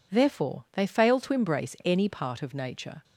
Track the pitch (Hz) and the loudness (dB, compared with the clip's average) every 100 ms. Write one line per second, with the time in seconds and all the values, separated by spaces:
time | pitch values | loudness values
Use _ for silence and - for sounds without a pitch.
0 | _ 214 277 - 139 135 - - 196 - | _ 2 2 2 -4 -4 -8 -4 -2 4
1 | 226 254 - 269 196 139 131 - 175 180 | 4 4 0 -2 0 -2 -4 -4 0 2
2 | 208 - 131 120 143 139 127 - - 160 | 0 -2 -8 -6 -8 -6 -8 -8 -14 -14
3 | _ | _